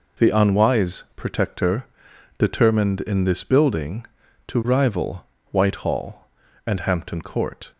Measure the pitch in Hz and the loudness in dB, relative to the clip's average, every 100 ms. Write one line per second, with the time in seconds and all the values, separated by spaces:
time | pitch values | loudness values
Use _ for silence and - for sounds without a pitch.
0 | _ _ 113 107 104 98 113 123 90 - | _ _ 2 4 2 4 2 2 -2 -4
1 | - - 101 - 95 - 90 107 - _ | -14 -10 -6 -2 -4 0 0 0 -6 _
2 | - - _ _ 107 - 113 110 101 98 | -20 -20 _ _ -2 4 2 4 0 -2
3 | - 98 92 90 - 131 151 92 73 107 | -2 0 0 -2 2 2 2 0 -4 -8
4 | - _ _ _ - 120 117 131 135 98 | -12 _ _ _ -4 -2 0 2 2 0
5 | 53 90 _ _ _ 98 98 - 90 64 | -4 -6 _ _ _ 0 0 0 -4 -4
6 | - - _ _ _ _ - 98 - 87 | -6 -16 _ _ _ _ -6 -4 -2 -4
7 | - 85 - 123 82 - - | -4 -8 -6 -4 -4 -8 -20